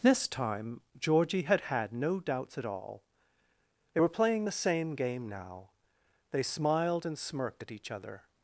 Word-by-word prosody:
This 255 0 +7
time 115 -2 -4 0.2
Georgie 165 +5 +4
had 200 0 +5
had 110 0 -2
no 155 +10 0
doubts 130 -8 -4
at 135 - -4
all. 100 -4 -8 0.9
They 160 - +4
were 165 +1 +5
playing 225 -1 +3
the 205 - -1
same 165 -5 +1
game 125 -4 -3
now: 95 -1 -12 0.6
they 135 -2 0
smiled 165 +4 +1
and 160 -3 -4
smirked 130 -5 -5
at - - -12
each 105 -2 -10
other. - - -11
150 Hz, 165 wpm, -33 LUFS, 115-170 Hz, 0.9 s, This